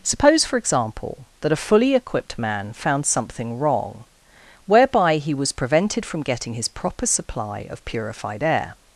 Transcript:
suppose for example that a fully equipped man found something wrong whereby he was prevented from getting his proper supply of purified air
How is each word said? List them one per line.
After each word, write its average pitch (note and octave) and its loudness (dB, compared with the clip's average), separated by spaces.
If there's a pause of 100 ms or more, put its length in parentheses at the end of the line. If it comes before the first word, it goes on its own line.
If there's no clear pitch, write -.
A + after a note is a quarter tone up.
suppose D#4 4
for - -2
example - -4 (160)
that D3+ 0
a D#3 4
fully A#3+ 4
equipped - -2
man G#2+ -4
found C#3+ 0
something A#2 -4
wrong A2+ -2 (600)
whereby G3+ 6
he D3 -2
was C#3 -2
prevented E3+ 0
from D#3 -6
getting A#2 -4
his A#2 -4
proper - -6
supply G#2+ -4
of - -12
purified G#2+ -6
air B2+ 0 (200)